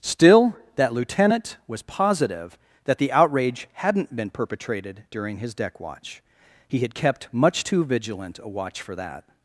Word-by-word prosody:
Still, 220 +6 +7 0.2
that 135 -4 +2
lieutenant 205 - +1
was 115 -2 -10
positive 150 - -2 0.3
that - - +1
the 140 -1 -1
outrage 130 -6 +2
hadn't 190 -8 -2
been 110 -4 -6
perpetrated 100 +1 -7
during 105 -2 -8
his 115 +1 -9
deck - - -7
watch. - - -13 0.4
He 135 - -2
had 120 -2 -3
kept 140 -3 -1
much 160 +9 +2
too 185 -4 +1
vigilant 110 - -5
a - - -15
watch 95 -2 -8
for - - -12
that. - - -11
125 Hz, 160 wpm, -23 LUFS, 105-170 Hz, 0.4 s, Still